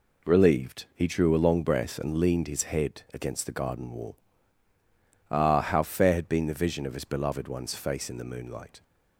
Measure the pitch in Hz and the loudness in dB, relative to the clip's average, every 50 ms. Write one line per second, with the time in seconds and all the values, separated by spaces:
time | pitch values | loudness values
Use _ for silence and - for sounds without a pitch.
0 | _ _ _ _ _ 78 82 95 95 87 71 64 65 64 - - - _ _ - | _ _ _ _ _ 4 6 8 8 8 6 4 -2 -8 -12 -16 -16 _ _ -2
1 | 90 82 - - 87 82 80 80 82 85 85 85 78 78 76 64 60 - - - | -2 -2 2 2 4 4 4 4 4 4 4 2 2 0 0 0 -2 -6 -8 -8
2 | - 73 78 80 87 90 87 85 78 73 73 69 - - - 78 76 67 _ - | -6 -4 0 2 2 2 2 0 -2 -4 -4 -6 -4 -2 -2 -2 -2 -2 _ -10
3 | - _ - 67 - 69 64 - - - - - 67 65 62 60 62 60 60 58 | -18 _ -12 -8 -6 -6 -6 -6 -8 -8 -6 -4 -4 -4 -4 -6 -10 -10 -10 -10
4 | 57 110 - _ _ _ _ _ _ _ _ _ _ _ _ _ _ _ _ _ | -10 -10 -12 _ _ _ _ _ _ _ _ _ _ _ _ _ _ _ _ _
5 | _ _ _ _ _ _ - 73 76 78 76 71 - - - 80 78 - - - | _ _ _ _ _ _ 0 2 4 4 4 4 2 2 0 0 0 0 0 4
6 | 95 92 87 85 80 - 82 82 80 78 76 - 87 85 80 - 69 65 62 69 | 4 4 4 2 0 0 0 0 0 -2 -2 -2 -2 -2 -2 -4 -8 -8 -8 -10
7 | - _ 71 69 71 71 67 67 62 65 65 64 64 - - - - 76 69 67 | -8 _ -4 -2 -2 -2 -4 -4 -8 -8 -8 -8 -8 -10 -10 -8 -6 -6 -6 -4
8 | - - 64 60 60 62 62 62 62 60 58 55 - - - - _ _ _ _ | -6 -10 -10 -10 -10 -10 -10 -10 -10 -10 -12 -14 -14 -16 -20 -20 _ _ _ _
9 | _ _ _ | _ _ _